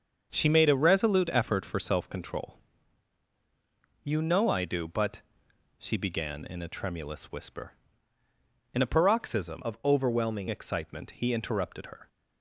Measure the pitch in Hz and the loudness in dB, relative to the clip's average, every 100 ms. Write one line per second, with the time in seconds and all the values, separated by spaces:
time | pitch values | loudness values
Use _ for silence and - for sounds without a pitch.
0 | _ _ _ - 151 160 156 135 156 190 | _ _ _ -2 4 6 6 6 6 4
1 | 226 190 180 120 - 98 - 98 - 92 | 4 4 4 2 2 -2 0 -4 0 0
2 | - 92 87 82 - - _ _ _ _ | 0 -8 -4 -6 -6 -16 _ _ _ _
3 | _ _ _ _ _ _ _ _ _ _ | _ _ _ _ _ _ _ _ _ _
4 | 143 156 160 196 220 101 90 87 82 110 | -2 -2 2 2 4 2 0 -2 -2 0
5 | 104 - _ _ _ _ _ _ - 104 | 0 -2 _ _ _ _ _ _ -4 -2
6 | 95 85 78 73 78 87 85 - 95 87 | -2 -2 -4 -6 -8 -6 -6 -6 -4 -4
7 | 73 76 - 73 - - 64 _ _ _ | -6 -8 -8 -10 -10 -12 -14 _ _ _
8 | _ _ _ _ _ _ _ 123 127 160 | _ _ _ _ _ _ _ -4 0 2
9 | 180 226 - 110 85 78 117 107 143 143 | 4 2 0 -4 -4 -8 -8 -4 0 2
10 | 131 117 113 107 92 104 - 87 82 78 | 2 0 -2 -4 -6 -8 -4 -4 -4 -10
11 | - - 123 117 - 107 90 - - - | -12 -4 -2 -2 -2 -2 -2 -6 -14 -16
12 | - _ _ _ | -20 _ _ _